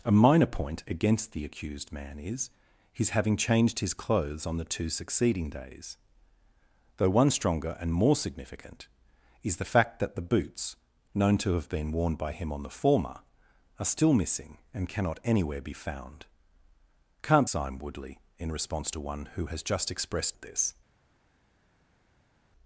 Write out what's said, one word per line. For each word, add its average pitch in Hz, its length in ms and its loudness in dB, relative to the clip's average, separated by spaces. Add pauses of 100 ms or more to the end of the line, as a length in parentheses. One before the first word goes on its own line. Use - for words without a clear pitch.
A 117 80 0
minor 127 360 8
point 76 400 -4
against 104 460 0
the 73 120 -6
accused 73 460 -10
man 71 260 -10
is, 95 320 -8 (420)
his - 200 -2
having 107 260 2
changed 113 420 4
his 95 140 -2
clothes 78 540 -2
on 82 100 -2
the 82 80 -4
two - 240 -4
succeeding 95 580 0
days; 67 480 -12 (1000)
though 95 140 4
one 123 180 6
stronger 82 500 0
and 85 140 -2
more 110 240 4
significant, - 720 -10 (540)
is 98 160 -2
the - 120 -6
fact - 300 4
that - 160 -2
the 90 60 -4
boots, - 540 -2 (380)
known 101 220 4
to 98 160 0
have 85 160 0
been 78 240 -4
worn 82 240 0
by 76 160 -4
him 80 180 -6
on 71 120 -6
the 69 80 -10
former, 98 500 0 (580)
are 104 60 -6
still 156 300 2
missing 76 460 -2 (120)
and 90 160 -4
cannot 90 340 -4
anywhere 85 380 2
be 69 140 -10
found. 69 500 -10 (1000)
"Can't 147 260 4
Sime 67 320 -4
Woodley, 69 420 -12 (160)
in 82 140 -6
response 76 400 -6
to 80 80 -8
one, 73 340 -8
who 80 140 -4
has 80 160 -8
just - 260 -4
expressed - 480 -6
at - 80 -20
this. - 360 -4 (1900)